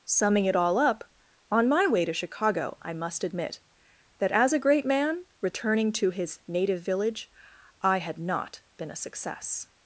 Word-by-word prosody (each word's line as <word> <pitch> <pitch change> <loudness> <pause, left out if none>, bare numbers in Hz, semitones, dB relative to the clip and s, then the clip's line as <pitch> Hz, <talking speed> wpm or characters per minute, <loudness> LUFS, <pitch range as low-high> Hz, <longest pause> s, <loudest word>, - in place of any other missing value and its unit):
Summing 205 -1 +4
it 190 0 +2
all 175 +1 +3
up 265 -5 +3 0.5
on 230 +3 +4
my 340 +9 +5
way 175 - +3
to 165 - -3
Chicago 175 +2 -2
I 165 - -8
must 165 +1 -5
admit 180 -3 -4 0.6
that 195 -1 +1
as 245 +8 +5
a 305 - +3
great 280 0 +4
man 295 +6 +1 0.2
returning 220 +3 +1
to 205 -3 +1
his 175 -3 -6
native 180 +1 0
village 200 +5 -2 0.5
I 190 0 +4
had 165 -3 -6
not 175 +3 -4 0.2
been - - -9
a - - -13
success. - - -5
195 Hz, 170 wpm, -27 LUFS, 175-230 Hz, 0.6 s, my